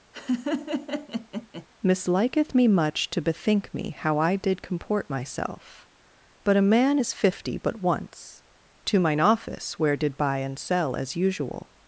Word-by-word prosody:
Misliketh 190 +11 +2
me 250 -1 +7
much 165 -8 +3
to 175 - -2
bethink 200 +6 0
me - - -6
how 155 -1 +1
I 170 +5 +3
did 190 -1 -1
comport 195 +2 -3
myself, 135 -1 -7 0.6
but 200 - +5
a 200 - +5
man 245 +8 +5
is 255 -5 +1
fifty 195 -2 0
but 225 - -4
once. 180 -2 -4 0.4
To 200 - +4
mine 155 -4 +2
office 220 +5 +1
where 150 -2 +3
did 145 -2 -2
buy 135 -2 0
and 135 +1 -5
sell 175 -8 -1
as 135 0 -4
usual. 190 +2 -2
180 Hz, 140 wpm, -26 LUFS, 150-205 Hz, 0.6 s, me